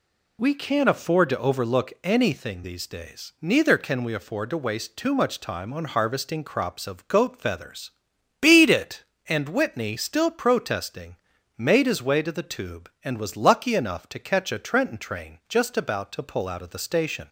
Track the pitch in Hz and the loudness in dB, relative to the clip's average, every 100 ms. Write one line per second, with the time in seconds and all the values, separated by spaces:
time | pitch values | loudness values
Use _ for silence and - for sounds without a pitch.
0 | _ _ _ - 262 285 - 285 254 156 | _ _ _ -2 -2 -2 -2 2 2 0
1 | - 175 165 131 131 131 117 127 - - | 2 2 4 2 0 0 2 2 0 -6
2 | 175 233 233 139 117 92 90 87 - 87 | 0 2 2 0 -6 -8 -10 -10 -10 -12
3 | 82 - - _ 156 269 311 170 - 127 | -14 -16 -18 _ 0 2 4 2 2 -4
4 | 120 110 - 104 110 165 123 107 - - | -2 -6 -6 -6 -4 -4 -2 -4 -6 -6
5 | 262 277 156 - - 87 98 147 151 117 | -2 0 0 -2 -8 -8 -8 -8 -2 0
6 | 110 131 - 156 147 - 90 - - 92 | 0 -2 -6 -8 -6 -4 -4 -6 -12 -12
7 | _ 196 247 - 117 87 73 - - _ | _ 2 2 -2 -4 -4 -10 -16 -18 _
8 | _ _ _ _ 294 330 285 131 - - | _ _ _ _ 6 8 8 4 0 -16
9 | _ _ - 156 139 208 311 - 107 107 | _ _ -2 -2 0 -2 -2 -2 -6 -4
10 | - 294 330 330 240 247 - 101 - - | -4 0 0 0 2 2 0 -4 -4 -12
11 | 85 87 _ _ _ - 123 226 254 196 | -16 -18 _ _ _ -4 4 4 4 0
12 | 123 147 160 147 120 - 92 85 85 _ | 2 2 0 -8 -10 -8 -10 -10 -18 _
13 | 139 117 104 104 135 226 254 214 110 87 | -6 -4 -6 4 6 6 2 -2 -2 -6
14 | - - - 190 185 107 - 247 269 110 | -8 -14 -2 -2 0 -8 0 0 0 -6
15 | - 90 80 78 _ 226 240 - 143 101 | -8 -10 -10 -20 _ -2 0 -4 -4 -4
16 | 98 - 131 123 92 87 87 - - 170 | -4 -10 -6 -4 -4 -6 -10 -10 -2 -2
17 | 156 - 85 | -2 -6 -10